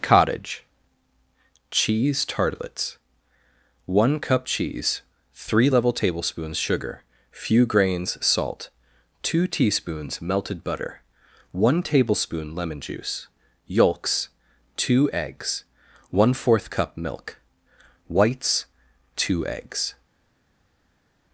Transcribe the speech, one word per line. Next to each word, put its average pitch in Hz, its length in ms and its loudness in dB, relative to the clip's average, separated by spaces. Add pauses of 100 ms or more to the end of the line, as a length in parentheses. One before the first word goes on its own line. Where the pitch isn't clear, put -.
~COTTAGE - 640 2 (1040)
CHEESE 120 560 0
TARTLETS~ - 720 -4 (880)
One 113 340 2
cup 131 260 0
cheese, - 580 -4 (320)
three 117 340 2
level 123 260 2
tablespoons 82 640 -4
sugar, 64 460 -4 (280)
few 117 360 2
grains 95 580 0
salt, - 440 -2 (540)
two 175 240 0
teaspoons 80 760 -2
melted 92 420 -4
butter, - 380 -6 (500)
one 123 320 2
tablespoon 82 720 0
lemon 82 260 -4
juice, - 460 -10 (400)
yolks - 640 2 (480)
two 131 360 2
eggs, - 520 -6 (460)
one 110 220 6
fourth 117 380 2
cup - 260 -4
milk, - 440 -8 (680)
whites 107 600 0 (500)
two 87 300 -2
eggs. - 520 -8 (1400)